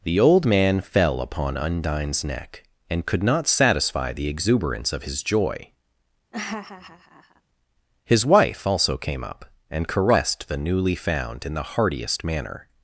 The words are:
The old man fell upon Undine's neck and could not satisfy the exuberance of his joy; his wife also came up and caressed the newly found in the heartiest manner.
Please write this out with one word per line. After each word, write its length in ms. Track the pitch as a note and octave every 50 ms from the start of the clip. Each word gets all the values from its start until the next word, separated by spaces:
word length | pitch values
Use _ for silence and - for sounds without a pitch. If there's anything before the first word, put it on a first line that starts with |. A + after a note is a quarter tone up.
| -
The 160 | E2+ F2 F#2
old 280 | A2+ D3+ F3 F#3+ D#3+
man 340 | A#2+ G#2 G2 F#2+ F#2+ G2 F#2+
fell 400 | - - - G2+ F2 D#2 C2 B1+
upon 380 | C2 - - - C#2+ C#2 C#2
Undine's 640 | B1+ C#2+ E2 E2+ E2+ D#2 D#2+ D2+ D2+ D2 D2 C2+ - -
neck 400 | C#2+ C2 A#1+ - - - - _ _ _ _ _ _
and 140 | E2+ E2+ E2+
could 180 | - - F2
not 260 | G2 A2 C#3 E3 D3+
satisfy 680 | - - - C#3 B2 F#2+ C#2+ - - - C#2+ C2 B1 B1+
the 140 | C#2 C#2+
exuberance 680 | D2 D2 D2+ - G2+ B2 A#2 F2 C#2+ A#1 A1 A#1+ - -
of 100 | C#2 -
his 180 | - C#2 -
joy; 500 | - - G#2 G#2+ G2 C#2 - - - - _ _ _ _ _ _ _ _ _ _ _ _ - A3 G#3 G#3 G#3+ G#3+ G3+ - G3+ F3+ - - E3 F3 _ _ _ - _ _ _ _ _ _ _ _ _ _ _ _ _ _ _ _ _
his 220 | - A#2 A2 A2
wife 400 | C#3 F3 G#3 - B1+ - - -
also 280 | G2 G2 F2 - - C2+
came 280 | - - - C#2+ C2 A#1+
up 220 | G1+ - _ - - _ _ _ _
and 160 | C#2+ D#2+ E2+
caressed 600 | - - G2+ F#2+ G#2+ A#2 E2 - - - _ - -
the 80 | D2+
newly 360 | C#2+ D2 E2+ F#2 F#2+ F#2 F#2 F2+
found 540 | - - - D#2+ C#2+ B1+ A1+ A#1 C2+ -
in 80 | - D#2
the 220 | D#2 C#2 - -
heartiest 460 | - A2 F#2+ D2 B1+ A1+ - - - -
manner. 440 | E2+ D#2+ D2+ A#1+ G1+ - - - _ _ _